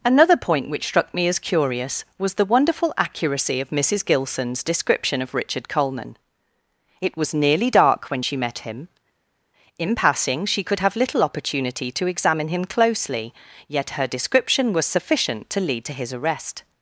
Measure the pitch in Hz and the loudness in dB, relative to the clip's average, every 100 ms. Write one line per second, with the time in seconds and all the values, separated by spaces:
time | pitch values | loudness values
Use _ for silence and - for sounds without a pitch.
0 | 247 262 330 320 - 151 127 147 - 180 | 4 6 6 6 2 -2 -2 -6 2 0
1 | - 180 175 180 - 170 139 123 135 - | 2 0 0 0 0 2 2 0 -4 -8
2 | - _ 190 - 196 240 294 - 330 - | -10 _ -4 0 4 4 4 2 -2 0
3 | 175 - 156 139 - 127 135 143 139 208 | -4 -2 -2 -2 -2 -4 -2 -2 0 -2
4 | - 143 135 - 123 123 - 170 - - | 2 0 0 -4 -4 -4 -4 -2 0 0
5 | - 135 131 135 - 131 - 151 139 131 | 0 -4 -2 -4 -4 -8 -4 0 0 -2
6 | - 117 _ _ _ _ _ _ _ _ | -10 -16 _ _ _ _ _ _ _ _
7 | 139 - 156 151 147 160 247 202 147 123 | -6 -2 -2 2 2 2 4 6 6 2
8 | - 131 120 135 120 - 117 110 170 _ | -2 -4 -4 -4 -4 -6 -10 -10 -14 _
9 | _ _ _ _ _ _ _ - 165 233 | _ _ _ _ _ _ _ -6 -2 2
10 | 165 135 - 131 202 - 180 202 190 226 | 2 2 -2 -2 -2 -4 -2 0 0 0
11 | 254 262 156 - - 143 127 - 123 - | 0 2 0 0 -4 -2 -4 -4 -6 -2
12 | 180 175 175 160 156 180 180 - 226 220 | -2 0 0 0 -2 -4 -2 2 2 2
13 | - 123 113 - - - - 143 139 - | -4 -4 -6 -12 -20 -20 -6 -4 -4 -4
14 | 127 127 - 262 - - 247 170 - 175 | -2 -2 2 0 2 0 2 0 0 -2
15 | - 311 - 110 - 196 175 117 - 139 | 0 0 0 -6 -4 -4 -2 -4 -6 -8
16 | 123 123 151 147 - - _ _ | -6 -2 -2 -4 -8 -14 _ _